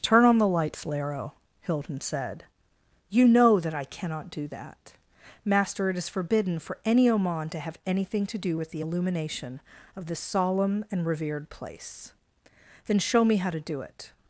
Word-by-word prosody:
"Turn 230 +2 +7
on 240 -1 +8
the 215 -2 +5
lights, 165 -5 -1
Laro," 145 -1 -5 0.3
Hilton 150 -4 -5
said. - - -5 0.6
"You 245 +5 +6
know 235 -3 +8
that 165 -2 -4
I 145 - -4
cannot 160 +3 -8
do 150 -3 -7
that, - - -15 0.5
Master. 200 -1 +1
It 185 - -2
is 175 -1 -4
forbidden 185 -1 0
for 155 - -10
any 245 +2 +6
Oman 175 -8 0
to 160 - -7
have 160 +2 -9
anything 195 +2 -1
to 220 - -6
do 180 -5 -3
with 160 0 -5
the 155 -1 -7
illumination 155 -5 -4 0.3
of 190 -4 -11
this 170 -1 -5
solemn 195 +2 0
and 175 -4 -2
revered 155 -2 -4
place." - - -13 0.8
"Then 210 -2 +3
show 230 +5 +4
me 220 -2 +4
how 185 0 -1
to 160 -2 -5
do 150 -3 -7
it." - - -15
180 Hz, 175 wpm, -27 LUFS, 155-200 Hz, 0.8 s, on